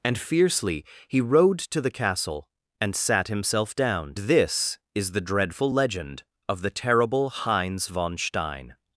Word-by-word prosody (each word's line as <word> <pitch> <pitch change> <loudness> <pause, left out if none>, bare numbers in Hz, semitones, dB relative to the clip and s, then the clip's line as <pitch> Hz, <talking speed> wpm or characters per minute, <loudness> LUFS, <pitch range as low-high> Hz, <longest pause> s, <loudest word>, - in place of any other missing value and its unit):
And 120 0 +1
fiercely 135 - +1 0.2
he 130 - +2
rode 165 +9 +5
to 165 -1 -3
the 130 -2 -1
castle 90 -6 -3 0.3
And 100 -3 -1
sat 95 0 +2
himself 105 0 -1
down 95 - -1
this 100 - +2 0.2
is 100 -3 -2
the 105 - -1
dreadful 95 +7 -1
legend 95 - -2 0.3
Of 95 -2 -2
the 100 +1 -2
terrible 120 +4 +2
Heinz 95 -5 -1
von 85 -1 -4
Stein. 70 -7 -5
100 Hz, 145 wpm, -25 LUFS, 90-125 Hz, 0.3 s, rode